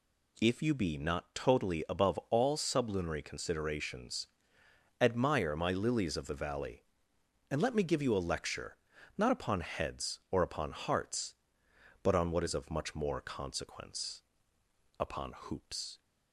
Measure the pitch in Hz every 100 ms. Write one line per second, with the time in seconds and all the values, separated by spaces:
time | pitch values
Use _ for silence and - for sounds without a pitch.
0 | _ _ _ - 110 123 156 139 92 73
1 | 76 87 - - - 127 98 82 - -
2 | 98 85 - 117 135 151 - 135 120 98
3 | 85 76 - - - 78 76 76 - 65
4 | 60 - - _ _ _ _ _ _ _
5 | 123 117 135 147 80 76 87 92 113 120
6 | 85 73 69 71 73 71 65 57 _ _
7 | _ _ _ _ _ 143 240 220 165 160
8 | 139 98 85 80 - - - - _ -
9 | - - 226 254 - 98 85 - 71 64
10 | - - _ 95 82 - 73 - - 120
11 | - - - _ _ _ _ _ - _
12 | - 92 85 82 82 76 - 78 - 78
13 | 73 67 - - 67 - - - - -
14 | - - _ _ _ _ _ _ _ _
15 | - - 65 - - 71 _ - - -
16 | _ _ _